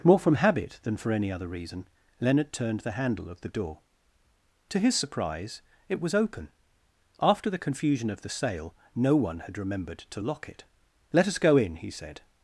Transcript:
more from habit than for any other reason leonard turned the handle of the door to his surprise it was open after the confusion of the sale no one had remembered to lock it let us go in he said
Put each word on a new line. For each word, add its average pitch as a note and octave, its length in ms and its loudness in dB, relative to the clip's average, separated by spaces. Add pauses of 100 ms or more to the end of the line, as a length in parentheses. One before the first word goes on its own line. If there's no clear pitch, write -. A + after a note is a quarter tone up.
more F3+ 160 10
from D#3+ 160 6
habit D#3 480 2
than A2 140 -4
for A#2 140 -4
any G#2 200 0
other F#2 160 -8
reason F2 400 -10 (320)
leonard C#3 320 2
turned A2+ 300 -4
the A#2 100 -6
handle G2+ 380 -4
of F2 120 -14
the - 80 -8
door E2 300 -6 (920)
to G3+ 100 -2
his A#3 160 2
surprise F2+ 680 -6 (280)
it F#3 120 -4
was E3 120 -2
open G3+ 360 0 (720)
after G3+ 280 2
the F#3 80 -4
confusion C3+ 520 0
of G2+ 120 -6
the - 80 -12
sale E2+ 460 -6 (200)
no C3+ 200 4
one E2+ 260 0
had F#2 160 -12
remembered G2 420 -6 (100)
to - 120 -10
lock C3+ 280 -8
it - 160 -20 (480)
let F#3 160 4
us - 100 -4
go D3+ 200 6
in F2 180 2
he G2+ 140 -10
said D2+ 320 -14 (220)